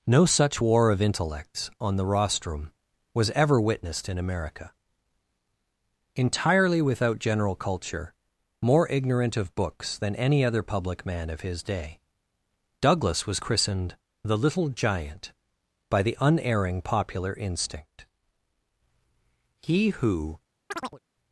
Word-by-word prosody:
No 135 +10 +8
such 145 -6 +4
war 115 -1 +5
of 100 0 0
intellects, 85 -7 -3
on 100 -1 -2
the 95 - -1
rostrum, 90 -7 -1 0.4
was 115 -2 +2
ever 145 -2 +4
witnessed 105 -7 -2
in 95 -2 -5
America. 90 -3 -7 1.4
Entirely 165 +7 +4
without 120 -5 +1
general 105 -4 0
culture, 95 -1 -6 0.5
more 150 +9 +5
ignorant 125 -4 0
of 105 -5 -4
books - - -4
than 105 -1 -3
any 130 +5 +3
other 115 -3 +1
public 90 -4 -5
man 85 -3 -6
of 80 -1 -9
his 90 -1 -7
day, 85 -6 -7 0.8
Douglas - - +3
was - - -2
christened 95 -4 0 0.3
"the 110 0 0
Little 155 - +1
Giant" 95 - -4 0.6
by 100 - +3
the 115 - -1
unerring 115 - +2
popular 95 +3 -2
instinct. 85 -6 -6 1.6
He 195 +6 +2
who 85 - -2
105 Hz, 120 wpm, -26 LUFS, 90-125 Hz, 1.6 s, No